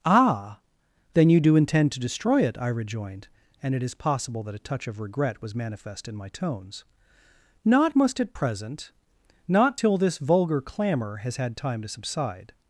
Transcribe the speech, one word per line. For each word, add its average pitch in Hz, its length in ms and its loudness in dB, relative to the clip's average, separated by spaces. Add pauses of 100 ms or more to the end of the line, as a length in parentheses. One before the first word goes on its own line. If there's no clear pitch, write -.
'Ah, 160 560 2 (540)
then 165 160 8
you 170 100 8
do 156 160 6
intend 151 360 4
to - 80 -10
destroy 226 420 0
it?' 127 160 0
I 120 100 -6
rejoined, 107 600 -6 (340)
and 135 140 -2
it 123 80 -4
is 123 100 -6
possible 123 500 -4
that 104 120 -10
a 104 40 -12
touch - 280 -8
of 107 120 -10
regret 110 420 -4
was 110 120 -10
manifest 107 540 -10
in 113 80 -12
my 98 140 -12
tones. 101 560 -8 (800)
'Not 285 320 4
must 269 260 2
at 233 140 -4
present; 113 600 -6 (560)
not 233 300 4
till 202 220 2
this 180 200 0
vulgar 160 420 2
clamour 127 580 -4
has 117 200 -8
had 120 180 -6
time 117 260 -6
to 107 60 -10
subside. 104 640 -8 (180)